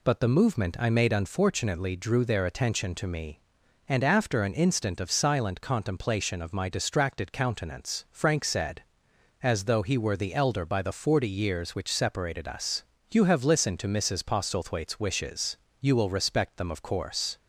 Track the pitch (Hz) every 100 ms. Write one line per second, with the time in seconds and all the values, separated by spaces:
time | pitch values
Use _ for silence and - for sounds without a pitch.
0 | - 117 120 143 226 147 90 - 117 117
1 | 117 104 98 - 202 - 110 85 92 92
2 | 107 123 117 104 90 - 117 - 92 87
3 | 95 85 78 - _ _ _ _ - 131
4 | 135 208 - 127 101 98 180 - 107 87
5 | 92 - 147 147 107 90 - 123 98 95
6 | - 107 - 90 82 98 92 92 - 151
7 | 139 - - - 127 107 80 65 - -
8 | - - 160 151 - 101 76 65 _ _
9 | _ _ _ _ 123 107 98 113 90 131
10 | 107 98 101 107 135 107 80 98 92 -
11 | - 151 117 95 107 87 85 101 - -
12 | 117 104 87 80 - - - - _ _
13 | _ 226 185 160 131 160 - 87 98 104
14 | - 92 - 107 - 95 - 82 78 -
15 | 101 - 69 - - - _ _ 135 123
16 | 101 95 - 117 98 - 90 78 - 98
17 | - - - -